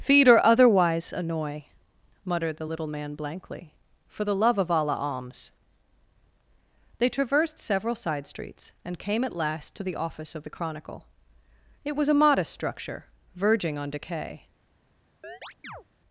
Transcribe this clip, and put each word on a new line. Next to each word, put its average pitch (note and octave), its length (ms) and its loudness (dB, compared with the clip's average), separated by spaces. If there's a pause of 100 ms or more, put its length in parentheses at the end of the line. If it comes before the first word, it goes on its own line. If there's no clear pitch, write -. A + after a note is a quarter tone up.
"Feed C#4 260 6
or A#3+ 160 8
otherwise G3 680 6
annoy," D#3 540 -4 (580)
muttered E3 320 -2
the D#3 80 -6
little D#3 240 -4
man D3 280 -6
blankly. D3+ 580 -8 (360)
"For - 140 -6
the G3+ 120 0
love G#3+ 220 2
of F3 140 0
Allah D3+ 240 2
alms!" B2 560 -6 (1500)
They B3 100 2
traversed C#4 500 0
several G#3+ 380 -2
side D3 280 -4
streets, - 460 -12 (140)
and F3+ 120 -6
came A3 280 -2
at - 100 -6
last D#3 400 -4
to - 80 -10
the F3+ 140 -4
office D#3+ 400 -6
of D3+ 80 -10
the - 100 -12
Chronicle. D#3+ 500 -8 (800)
It C#4+ 140 -4
was C#4+ 100 2
a D4 60 4
modest C#4+ 400 4
structure, - 540 -8 (280)
verging F#3 420 0
on C#3+ 140 -6
decay. D3+ 560 -8 (1600)